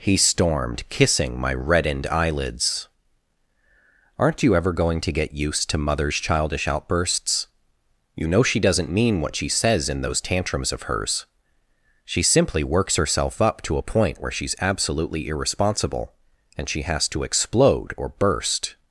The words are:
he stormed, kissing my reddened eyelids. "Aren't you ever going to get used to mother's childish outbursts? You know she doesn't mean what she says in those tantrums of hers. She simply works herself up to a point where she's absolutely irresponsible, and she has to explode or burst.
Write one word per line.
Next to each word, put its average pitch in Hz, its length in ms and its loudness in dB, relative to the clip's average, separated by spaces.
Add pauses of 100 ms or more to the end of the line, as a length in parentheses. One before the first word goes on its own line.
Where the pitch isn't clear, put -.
he 95 160 4
stormed, 71 720 2
kissing 64 500 2
my 65 140 0
reddened 71 540 0
eyelids. 73 800 -2 (1300)
"Aren't - 240 2
you 113 140 6
ever 85 180 2
going 82 260 2
to - 120 -2
get 76 240 -2
used 73 340 -2
to - 80 0
mother's 73 380 0
childish 78 520 0
outbursts? - 800 -2 (720)
You 78 120 -2
know 90 140 4
she - 180 2
doesn't 90 300 2
mean 101 320 2
what 73 140 -4
she 76 120 -4
says 87 420 0
in 69 120 -2
those 64 180 -2
tantrums 87 520 -2
of 64 120 -8
hers. - 440 -4 (760)
She - 200 -2
simply 160 400 4
works 80 320 0
herself 73 480 0
up - 180 0
to - 160 -2
a 67 60 -2
point 107 360 0
where 64 120 -6
she's - 280 -6
absolutely 80 680 -2
irresponsible, 73 840 -2 (440)
and 71 100 -6
she 78 140 -4
has 76 280 -2
to 76 120 -4
explode 80 720 2
or 65 140 -8
burst. - 680 -2 (140)